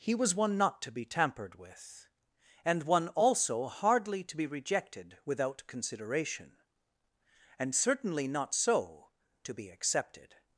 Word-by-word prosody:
He 225 - +1
was 240 -5 +3
one 210 0 +1
not 195 -1 +2
to - - -7
be 120 -1 -8
tampered 115 - -1
with, 90 +1 -18 0.6
and 170 0 +2
one 170 +1 +3
also 250 +5 +3
hardly 210 -3 +1
to 175 - -11
be 160 -1 -2
rejected 145 - -5
without 135 -1 -3
consideration; 120 - -5 1.0
and 130 0 -2
certainly 205 - +2
not 140 0 -2
so 235 -1 +1 0.3
to - - -8
be - - -12
accepted. - - -2
160 Hz, 135 wpm, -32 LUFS, 130-205 Hz, 1.0 s, was